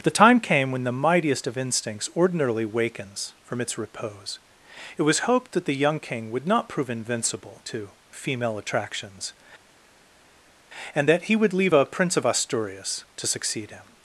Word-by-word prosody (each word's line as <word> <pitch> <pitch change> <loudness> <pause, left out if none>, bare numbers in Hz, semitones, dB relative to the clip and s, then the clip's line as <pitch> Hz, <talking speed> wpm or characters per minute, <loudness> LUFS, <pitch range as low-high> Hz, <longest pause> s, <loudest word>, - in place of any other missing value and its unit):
The 160 - +3
time 225 +9 +9
came 135 - +2
when 130 -1 -4
the 125 - -1
mightiest 150 +1 +2
of - - -6
instincts 120 -4 -2
ordinarily 145 -11 +2
wakens 110 -3 -4
from 125 0 -6
its 120 - -4
repose. 105 -2 -9 0.6
It - - +1
was 155 +8 +3
hoped 250 +1 +2
that 180 -1 -2
the 145 - 0
young 145 +2 +1
King 115 -7 -8
would 125 +8 -5
not 230 +4 +2
prove 145 -5 -4
invincible 115 0 -4
to 100 -2 -8 0.2
female 120 -7 -4
attractions, 100 - -5 1.6
and 145 +1 +1
that 165 +2 +5
he 220 +2 +3
would 215 -3 +3
leave 185 -3 +3
a 140 -3 +7
Prince 180 +3 0
of 155 -4 0
Asturias 95 -5 -1
to - - -5
succeed 105 -3 -2
him. - - -20
130 Hz, 165 wpm, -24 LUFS, 115-170 Hz, 1.6 s, time